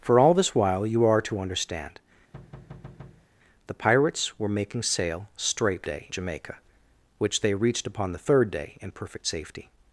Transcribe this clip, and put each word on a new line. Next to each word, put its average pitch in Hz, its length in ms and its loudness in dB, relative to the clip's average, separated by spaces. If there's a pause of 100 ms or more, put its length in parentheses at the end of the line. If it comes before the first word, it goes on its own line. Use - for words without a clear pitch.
For 120 180 6
all 151 140 8
this 185 220 0
while, 98 280 2
you 113 220 2
are 110 160 4
to 107 180 -6
understand, 90 600 -8 (1700)
the - 60 -10
pirates - 640 0
were 107 120 -4
making 104 340 -4
sail 87 540 -4
straight - 500 -2
day 73 260 -8
Jamaica, 90 480 -8 (580)
which - 240 -2
they 104 140 0
reached 113 320 0
upon 95 260 -4
the 87 60 -10
third 127 320 4
day 76 320 -8
in 98 100 -12
perfect - 340 -14
safety. - 440 -8 (220)